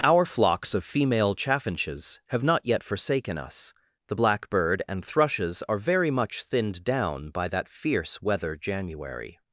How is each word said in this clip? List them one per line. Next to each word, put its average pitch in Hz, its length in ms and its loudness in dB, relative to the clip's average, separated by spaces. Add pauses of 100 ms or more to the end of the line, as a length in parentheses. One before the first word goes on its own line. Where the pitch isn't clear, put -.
Our 165 220 6
flocks 95 480 2
of 95 100 0
female 117 520 2
chaffinches 90 920 -2
have 123 120 -2
not 156 240 2
yet 113 160 2
forsaken 107 560 -2
us. - 340 -4 (360)
The 104 80 -4
blackbird 98 760 2
and 92 180 -6
thrushes 113 640 0
are 107 100 0
very 170 320 2
much 127 340 -2
thinned 104 420 -2
down 78 460 -2
by 90 180 -2
that 92 180 -2
fierce - 560 -2
weather 92 320 0
January. 76 840 -6 (140)